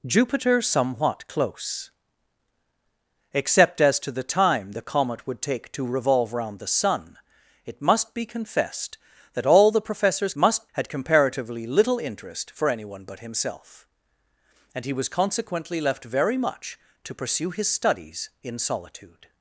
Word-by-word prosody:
JUPITER 245 Hz, -, +3 dB
SOMEWHAT 125 Hz, -, 0 dB
CLOSE -, -, -4 dB, 1.4 s
Except 165 Hz, +6 st, +5 dB
as 145 Hz, -2 st, +6 dB
to 140 Hz, -, -7 dB
the 130 Hz, 0 st, -5 dB
time 140 Hz, -, +2 dB
the 115 Hz, -, -8 dB
comet 130 Hz, -4 st, -2 dB
would 130 Hz, -2 st, -7 dB
take 135 Hz, -5 st, -4 dB
to 135 Hz, -, -4 dB
revolve 125 Hz, -2 st, +1 dB
round 110 Hz, -4 st, -5 dB
the -, -, -13 dB
sun, -, -, 0 dB, 0.5 s
it -, -, -12 dB
must 220 Hz, +9 st, +3 dB
be 235 Hz, -1 st, -4 dB
confessed 230 Hz, -1 st, -4 dB, 0.4 s
that -, -, -4 dB
all 205 Hz, +3 st, +9 dB
the 220 Hz, +1 st, +2 dB
professor's 205 Hz, -2 st, 0 dB
must 225 Hz, +6 st, +3 dB
had -, -, -4 dB
comparatively 130 Hz, -5 st, +1 dB
little 235 Hz, -, +3 dB
interest -, -, -8 dB
for 155 Hz, -, -1 dB
anyone 105 Hz, -6 st, -5 dB
but 95 Hz, 0 st, -14 dB
himself, 115 Hz, -1 st, -6 dB, 0.9 s
and 130 Hz, -1 st, -7 dB
he 140 Hz, -, -3 dB
was 135 Hz, 0 st, -2 dB
consequently 180 Hz, -3 st, -2 dB
left 135 Hz, -3 st, -2 dB
very 135 Hz, -, 0 dB
much 245 Hz, -, -5 dB, 0.2 s
to -, -, -10 dB
pursue 175 Hz, +3 st, -2 dB
his 210 Hz, +1 st, -2 dB
studies 80 Hz, -, -1 dB
in 120 Hz, -2 st, -9 dB
solitude. -, -, -6 dB
140 Hz, 145 wpm, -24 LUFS, 120-205 Hz, 1.4 s, all